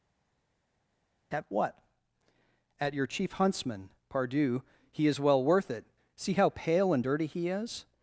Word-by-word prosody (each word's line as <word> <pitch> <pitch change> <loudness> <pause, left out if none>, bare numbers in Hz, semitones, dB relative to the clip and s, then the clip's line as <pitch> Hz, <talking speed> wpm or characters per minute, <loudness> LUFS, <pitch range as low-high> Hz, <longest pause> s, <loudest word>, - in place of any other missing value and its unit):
"At - - -5
what?" - - -1 1.0
"At 145 0 0
your 135 -2 -1
chief 180 - -3
huntsman; 130 - -1 0.2
pardieu, 130 -1 0 0.3
he 155 -1 +1
is 140 -2 +2
well 140 -2 +6
worth 175 +8 +3
it. - - -7 0.3
See 195 - -2
how 195 -3 +6
pale 175 +5 +2
and 120 - +2
dirty 145 +5 0
he 175 +3 -4
is!" 210 +5 -5
150 Hz, 140 wpm, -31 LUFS, 135-185 Hz, 1.0 s, well